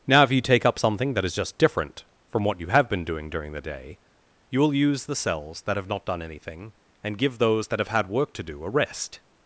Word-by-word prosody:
Now 140 +2 +10
if 135 - +3
you 130 -1 +4
take 125 0 +4
up 120 - +4
something 120 +5 +1
that 95 -4 0
is 90 - -3
just - - -4
different - - +1 0.2
from 115 - -2
what 100 -3 -1
you 85 - -9
have 140 +2 +5
been 95 -6 -3
doing 80 -2 -6
during 75 -1 -7
the 75 - -8
day, - - -11 0.5
you 130 - -1
will 150 0 +4
use 140 -2 +2
the 145 - -5
cells 80 - -3
that 105 - -2
have 100 -2 -5
not 100 -1 -5
done 90 -3 -4
anything 80 +6 -13 0.3
and 105 0 -5
give 130 -1 0
those 110 -2 +2
that - - -2
have 105 - -1
had 110 -3 +1
work 130 +9 -1
to - - -8
do 75 - -12
a - - -6
rest. - - -2
105 Hz, 255 wpm, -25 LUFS, 90-130 Hz, 0.5 s, Now